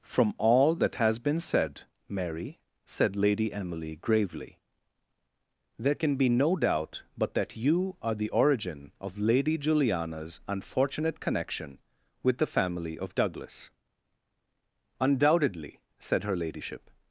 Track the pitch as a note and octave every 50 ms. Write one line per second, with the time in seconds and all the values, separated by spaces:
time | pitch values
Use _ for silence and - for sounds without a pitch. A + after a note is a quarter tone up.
0 | _ - - - A#2 G#2+ - - G#2 A2+ A#2+ B2+ C#3 D#3 E3+ E3 A2 F#2+ - -
1 | A#2 A2 A2 A#2 - C#3+ D3+ E3 - - - G#2+ E2 D#2 D2 - - _ _ _
2 | _ _ G2+ F#2+ F2+ E2+ D#2+ E2 F2+ C3+ D#3+ _ _ _ _ _ _ - - -
3 | B2 G2+ G2 G2+ G2 G#2 G#2 G2 A2 A2 - G2+ F#2+ F2 E2+ E2 D#2+ D#2 D#2 D#2+
4 | - - A2 A2 G#2 F2+ E2 D2+ C2 - - _ _ _ _ _ _ _ _ _
5 | _ _ _ _ _ _ _ _ _ _ _ _ _ _ _ - A#2 C3+ D3 -
6 | - D3 C#3 C3 C3+ B2 A#2+ A#2+ C#3 D#3+ F#3 D#3+ B2 G2+ E2 D#2 D#2 - - -
7 | - _ _ A#2 A2 - _ A2+ G2 - - A2+ A2+ C#3 E3 F3+ F#3 F#3+ F3+ _
8 | - A#2 A2+ G#2 G#2+ G#2 G2 A2 C3 D3 C#3 A2 - F#2 D#2 C#2+ C#2+ C#2+ _ _
9 | - - F#2 G#2 G#2 A2 A#2 C3+ C#3 D3+ D#3+ D#3 C#3+ D#3 D#3 D3+ C#3+ A2+ F#2 E2+
10 | E2 E2 D#2+ D#2+ D#2 E2 - - - - G2+ G2 - - - C3 C3+ C#3 - -
11 | D#3 D#3+ D#3+ - - F3+ A#2+ F2 E2 - - - E2 C#2+ C2+ - _ _ _ _
12 | _ _ _ _ - B2+ B2+ - D#3 - - B2+ G2 F2+ F2 F2 E2 E2 D#2+ -
13 | F#2+ - - - A2+ F#2+ D#2+ D#2 C2+ - - - - - _ _ _ _ _ _
14 | _ _ _ _ _ _ _ _ _ _ _ _ _ _ _ _ _ _ _ _
15 | B2+ C#3 C#3+ B2 C#3+ D3 D#3+ F3 D#3 A#2+ F2+ E2+ D2+ C#2+ - _ _ _ _ _
16 | - - A#2+ F#2+ F#2 G#2 G2 F2 E2 D#2+ D2+ D#2 - - C#2+ - _ - - _
17 | _ _